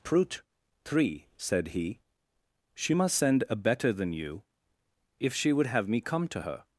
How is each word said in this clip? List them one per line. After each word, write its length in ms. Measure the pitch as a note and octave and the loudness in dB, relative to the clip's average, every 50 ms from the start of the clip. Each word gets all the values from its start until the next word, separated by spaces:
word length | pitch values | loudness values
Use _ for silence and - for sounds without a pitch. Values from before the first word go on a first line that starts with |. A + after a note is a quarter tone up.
| _ | _
Prut!" 380 | - D#3 F3 F#3 - - - _ _ _ _ _ _ _ _ _ | 2 2 2 2 0 -4 -14 _ _ _ _ _ _ _ _ _
three 440 | - C#3 D#3 D3+ G2 D#2 C#2+ _ _ _ | -2 2 2 2 2 0 -6 _ _ _
said 320 | - - - G2+ F2+ E2 D#2+ | -12 -4 0 0 0 0 0
he," 300 | - F2+ E2+ F2+ A2+ _ _ _ _ _ _ _ _ _ _ _ _ _ _ _ _ | -4 -4 -4 -4 -6 _ _ _ _ _ _ _ _ _ _ _ _ _ _ _ _
she 200 | - - - | -8 -2 0
must 260 | D#3 F3+ F#3 F3+ - | 2 2 2 2 2
send 280 | - D3 C#3 C3+ C3 B2 - | 2 2 4 4 2 2 0
a 80 | A2+ | -4
better 360 | G#2 G2 A2 B2 - - B2+ | 0 2 0 0 2 0 0
than 200 | G#2 F#2+ F#2+ F2 | 0 0 -2 -4
you 300 | E2 D#2+ D#2+ D2 D#2 F2+ _ _ _ _ _ _ _ _ _ _ _ _ _ _ _ _ | -4 -4 -6 -8 -8 -12 _ _ _ _ _ _ _ _ _ _ _ _ _ _ _ _
if 140 | C3 C3 | -4 -2
she 200 | B2+ - - D#3 | -2 0 2 2
would 140 | D3 C#3+ D3 | 2 2 2
have 220 | B2 A#2+ A#2+ G2+ G2 | 2 0 0 0 2
me 120 | A2+ A#2+ | -2 -2
come 280 | - - D#3+ E3 F3 - | -2 -2 -2 -2 -2 -4
to 140 | - G2+ | -6 -6
her. 240 | D2+ E2 C#2 B1 - _ _ | -6 -6 -8 -8 -12 _ _